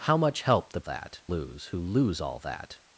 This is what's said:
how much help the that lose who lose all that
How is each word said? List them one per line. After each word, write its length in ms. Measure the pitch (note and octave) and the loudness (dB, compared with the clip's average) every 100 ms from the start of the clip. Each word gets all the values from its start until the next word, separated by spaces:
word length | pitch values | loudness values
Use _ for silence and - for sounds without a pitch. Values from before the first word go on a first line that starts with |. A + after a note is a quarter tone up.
how 120 | - D#3+ | 4 4
much 240 | D#3 - | 4 2
help 320 | - A2+ - | 4 4 4
the 80 | E2+ | -8
that 400 | D2+ C2+ - - - | -6 -8 -8 -14 -4
lose 380 | F2 C2+ C2 - | -2 -2 -10 -8
who 100 | F2+ | -6
lose 400 | F2 A2+ B2 D#2+ | 0 2 2 0
all 200 | C#2+ B1 | -4 -6
that 400 | D2 - - - _ | -8 -8 -12 -18 _